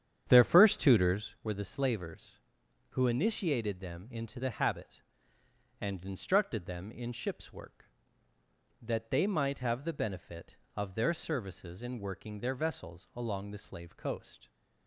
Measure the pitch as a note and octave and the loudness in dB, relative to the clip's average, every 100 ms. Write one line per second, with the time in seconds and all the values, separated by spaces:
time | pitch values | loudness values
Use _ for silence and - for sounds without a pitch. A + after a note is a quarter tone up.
0 | _ _ - B2 A2+ G#3 G#3 - C#3+ A2+ | _ _ 8 8 10 8 8 6 6 8
1 | F2+ G2+ - - A2 G2+ G2+ - C3+ G#2+ | 6 2 -4 -8 -6 -4 -4 -2 0 0
2 | E2+ D#2+ - - _ _ _ _ _ - | -6 -12 -18 -20 _ _ _ _ _ 0
3 | B2+ A#2+ G3+ - F3+ B2+ G#2+ F2+ F2+ F2 | 2 2 0 0 0 0 0 -4 -6 -8
4 | G#2+ A#2 A2+ A#2+ B2+ - C3 F#2 - - | -8 -8 -6 -4 -6 -2 -2 -2 -12 -20
5 | _ _ _ _ _ _ _ _ G2+ F#2+ | _ _ _ _ _ _ _ _ -4 -4
6 | F#2+ F#2+ - G3 G3 A2 F2+ F2 G2 A2+ | -6 -8 0 0 0 -6 -6 -8 -8 -8
7 | A#2+ B2 G#3 - - F#2 F2+ _ - _ | -6 -4 -6 -6 -12 -14 -14 _ -20 _
8 | _ _ _ _ _ _ _ _ A2+ A#2 | _ _ _ _ _ _ _ _ -2 -2
9 | - C3+ G3+ F3 C#3 C#3 B2+ B2 D3+ D3 | 0 0 2 0 0 -2 -2 -2 -4 -2
10 | A2+ F#2 - E2+ - - _ - G2+ F#2+ | -4 -4 -8 -12 -12 -20 _ -4 -4 0
11 | B2 E3+ - C#3+ G2 - F2 F#2 B2 B2 | -2 -2 -4 -4 -4 -8 -10 -8 -8 -6
12 | G2 F#2+ A2 G#2 A#2+ C3 D#3+ - E2+ E2+ | -6 -6 -8 -6 -4 -2 -4 -4 -10 -12
13 | - A#2+ A#2 G2 G2+ G2+ - F2 E2+ - | -14 -6 -4 -4 -4 -8 -8 -10 -10 -8
14 | C#3+ G#2+ - - - _ _ _ | -6 -6 -10 -20 -20 _ _ _